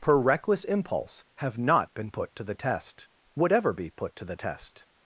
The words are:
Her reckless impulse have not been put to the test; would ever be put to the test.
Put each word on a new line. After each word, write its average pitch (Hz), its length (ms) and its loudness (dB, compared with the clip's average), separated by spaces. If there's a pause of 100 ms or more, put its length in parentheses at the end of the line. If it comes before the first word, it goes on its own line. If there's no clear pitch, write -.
Her 147 160 6
reckless 131 440 2
impulse - 600 -4 (100)
have 117 240 -6
not 123 340 2
been 110 160 -8
put - 260 -6
to - 80 -10
the 101 120 -6
test; - 520 -6 (280)
would 170 160 2
ever 202 200 4
be 85 200 -6
put - 240 -8
to - 100 -12
the 87 100 -6
test. - 520 -10 (180)